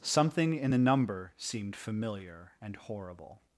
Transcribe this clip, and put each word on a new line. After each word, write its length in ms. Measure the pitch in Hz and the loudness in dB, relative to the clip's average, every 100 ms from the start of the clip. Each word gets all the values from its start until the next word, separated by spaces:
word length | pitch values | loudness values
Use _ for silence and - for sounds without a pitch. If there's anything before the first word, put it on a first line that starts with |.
Something 540 | - 151 156 170 160 156 | 2 4 4 2 0 2
in 160 | 135 | 2
the 80 | 127 | 4
number 540 | 127 135 120 95 92 _ | 6 6 2 -2 -8 _
seemed 380 | - 113 101 | -8 -6 -6
familiar 760 | 98 - 107 113 101 90 85 87 _ | -8 -6 -4 -4 -6 -10 -14 -18 _
and 160 | 107 95 | -14 -12
horrible. 640 | - 104 92 87 78 110 _ | -10 -10 -10 -14 -18 -20 _